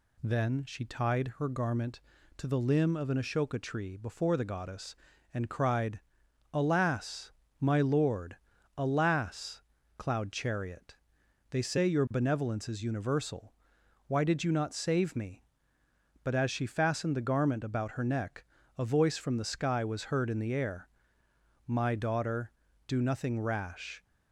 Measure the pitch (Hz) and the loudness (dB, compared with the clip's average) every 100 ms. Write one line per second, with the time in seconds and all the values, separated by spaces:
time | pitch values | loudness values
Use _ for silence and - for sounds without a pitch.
0 | _ - 110 117 113 131 135 - 120 - | _ -6 0 2 2 0 -4 -8 -8 -2
1 | 120 123 127 - 143 127 120 117 120 - | 0 2 -2 -4 -4 -2 0 0 -2 -6
2 | _ - - - 135 131 123 147 160 165 | _ -20 -20 -10 -2 2 4 6 4 2
3 | 139 131 123 156 147 123 - 117 98 95 | 0 0 0 0 0 -2 -4 -6 -6 -8
4 | 110 - 170 165 107 92 92 98 - - | -10 -2 0 2 0 -4 -6 -10 -14 -16
5 | - _ _ 123 117 - 131 120 113 107 | -20 _ _ -4 -4 0 2 2 0 -6
6 | _ _ _ _ _ 151 147 170 180 120 | _ _ _ _ _ 0 2 4 2 0
7 | - - - _ _ _ 135 147 135 147 | -6 -14 -16 _ _ _ 2 4 6 4
8 | 147 101 85 - _ _ _ - 135 143 | 4 2 -6 -16 _ _ _ -4 0 4
9 | 165 160 104 - - - _ _ _ - | 4 2 -2 -8 -14 -14 _ _ _ -8
10 | - 117 107 - 123 104 95 85 - - | -2 -2 -2 -4 -2 -2 -4 -10 -18 -20
11 | _ _ _ _ _ 131 123 175 180 156 | _ _ _ _ _ -4 0 2 4 4
12 | 135 123 127 147 131 110 - 107 117 110 | 2 2 2 2 0 -2 -4 -6 -4 -2
13 | 104 147 - 90 - _ _ _ _ _ | 0 0 -2 -10 -14 _ _ _ _ _
14 | _ 139 151 160 170 156 147 - - 165 | _ 0 2 2 2 2 0 -4 0 2
15 | 180 - 98 95 _ _ _ _ _ _ | 2 -2 -6 -10 _ _ _ _ _ _
16 | _ _ 131 127 131 - 131 - 160 156 | _ _ -2 2 0 0 -4 0 0 2
17 | 160 135 120 131 147 117 110 110 107 - | -2 -2 0 2 2 0 -2 -4 -4 -2
18 | 123 135 92 - _ _ _ - 117 147 | 0 0 -4 -10 _ _ _ -6 0 4
19 | 160 - - 120 107 - 139 123 110 110 | 4 2 -2 -2 -2 -2 0 0 -2 -4
20 | - 139 120 110 110 131 123 90 - _ | -2 -2 0 -2 -2 -2 -2 -6 -14 _
21 | _ _ _ _ _ _ - 120 120 113 | _ _ _ _ _ _ -2 0 2 0
22 | 113 117 113 117 117 _ _ _ - 127 | 0 0 0 -2 -4 _ _ _ -2 2
23 | 123 135 135 117 110 110 92 - - - | 2 0 0 0 0 -2 -4 -10 -14 -14
24 | _ _ _ | _ _ _